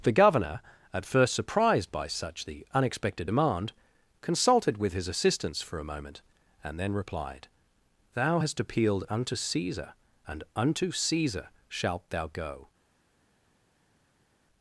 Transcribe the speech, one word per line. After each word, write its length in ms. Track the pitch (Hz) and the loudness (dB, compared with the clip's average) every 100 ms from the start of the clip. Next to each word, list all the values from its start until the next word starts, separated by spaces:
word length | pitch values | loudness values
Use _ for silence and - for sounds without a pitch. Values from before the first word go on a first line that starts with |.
The 80 | - | 4
governor, 500 | 113 208 147 78 - - - _ | 8 8 6 0 -6 -14 -20 _
at 120 | 95 | -6
first 280 | - 131 127 | 0 4 4
surprised 580 | - - 208 226 160 - | 2 0 2 4 4 0
by 160 | 78 73 | -6 -6
such 380 | - 82 - | -6 -6 -8
the 200 | - 76 - | -12 -12 -2
unexpected 540 | 131 127 - 107 - | 0 0 0 -4 -2
demand, 480 | 87 117 156 87 110 - _ _ _ _ | -2 2 2 0 -4 -10 _ _ _ _
consulted 580 | - 165 - 247 185 107 | -4 2 4 4 2 0
with 140 | 104 | -2
his 160 | 92 90 | -2 -4
assistants 520 | - 190 - 85 76 | 0 0 2 -4 -6
for 180 | - 82 | -8 -8
a 60 | |
moment, 380 | 76 73 71 73 _ _ _ _ | -8 -8 -10 -16 _ _ _ _
and 160 | 78 78 | -10 -4
then 140 | 98 | -2
replied: 560 | 101 95 85 71 67 - _ _ _ _ _ _ | -2 -4 -6 -6 -10 -20 _ _ _ _ _ _
"Thou 260 | - 139 170 | -2 2 2
hast 220 | 156 - | 0 -2
appealed 460 | 117 - 110 98 - | -2 2 4 2 0
unto 280 | 110 120 117 | -2 -2 -4
Caesar, 580 | - 151 90 82 71 - _ _ - | -2 -2 -2 -6 -10 -16 _ _ -12
and 180 | 76 - - | -10 -6 0
unto 340 | 127 156 185 | 0 0 -2
Caesar 580 | - - 165 151 92 - _ _ | -2 -2 0 0 -2 -10 _ _
shalt 400 | - 98 87 _ | -4 -4 -4 _
thou 180 | 85 80 | -6 -4
go." 400 | - 78 67 67 _ _ _ _ _ _ _ _ _ _ _ _ _ _ _ _ _ _ _ | -6 -8 -10 -16 _ _ _ _ _ _ _ _ _ _ _ _ _ _ _ _ _ _ _